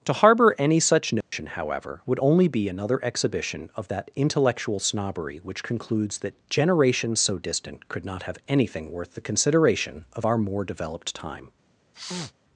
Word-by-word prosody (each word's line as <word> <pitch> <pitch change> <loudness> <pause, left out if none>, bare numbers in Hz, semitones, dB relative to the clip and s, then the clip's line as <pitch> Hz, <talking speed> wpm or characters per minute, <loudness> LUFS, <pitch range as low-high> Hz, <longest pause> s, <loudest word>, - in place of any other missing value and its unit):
To - - +1
harbor 225 +1 +8
any 155 +4 +4
such 160 -4 +4
notion, 110 -2 -4
however, - - -7
would 125 +1 -1
only 165 +7 +6
be 110 -10 -2
another 105 +8 -3
exhibition 120 -1 -3
of - - -8
that - - -7
intellectual 135 -7 +1
snobbery 95 -6 -3
which 95 +4 -10
concludes 110 -3 -3
that 100 - -8 0.2
generations 130 -8 +3
so 100 -3 +3
distant - - -6
could - - -8
not 95 -1 -8
have 90 - -9
anything 120 - 0
worth 85 +3 -10
the 115 - -11
consideration 145 +11 +2
of 115 -1 -3
our 115 +2 +3
more 100 -2 -2
developed - - -7
time. - - -12
115 Hz, 160 wpm, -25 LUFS, 100-140 Hz, 0.2 s, harbor